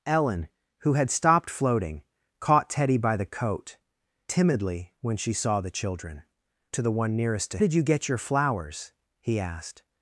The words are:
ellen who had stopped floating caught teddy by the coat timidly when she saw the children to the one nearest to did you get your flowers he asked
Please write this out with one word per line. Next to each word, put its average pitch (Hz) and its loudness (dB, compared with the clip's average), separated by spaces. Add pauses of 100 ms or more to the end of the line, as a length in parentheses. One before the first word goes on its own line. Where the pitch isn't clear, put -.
ellen 135 2 (320)
who 151 2
had 139 2
stopped 165 2
floating 98 0 (360)
caught - 4
teddy 135 2
by 113 2
the 98 -2
coat - -6 (500)
timidly 101 0
when 113 -2
she 113 -4
saw 104 -2
the 90 -8
children 85 -8 (480)
to 131 -6
the 117 0
one 110 0
nearest 113 -2
to 95 -8
did 160 2
you 165 2
get 147 0
your 127 0
flowers 123 -4 (280)
he 113 -2
asked 85 -8 (200)